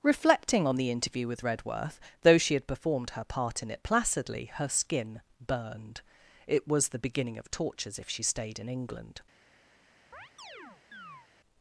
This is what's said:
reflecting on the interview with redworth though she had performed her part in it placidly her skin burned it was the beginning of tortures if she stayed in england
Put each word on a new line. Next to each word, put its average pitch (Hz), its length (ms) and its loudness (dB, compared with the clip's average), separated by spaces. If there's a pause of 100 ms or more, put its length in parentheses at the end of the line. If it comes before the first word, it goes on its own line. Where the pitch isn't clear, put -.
reflecting 285 600 4
on 135 120 4
the 131 120 2
interview 120 380 -2
with 120 180 -6
redworth 117 560 -4 (240)
though 165 140 12
she - 160 4
had 135 140 0
performed 135 440 -2
her 113 140 -8
part 120 360 -2
in 113 80 -8
it - 140 -10
placidly - 680 -2
her 143 160 -2
skin 110 520 -2 (240)
burned 110 560 -6 (460)
it - 220 0
was 147 200 2
the 127 100 -6
beginning 120 380 -4
of - 140 -14
tortures - 480 -6
if 95 100 -14
she - 140 -6
stayed 110 360 -4
in 110 100 -8
england 117 520 -8 (2500)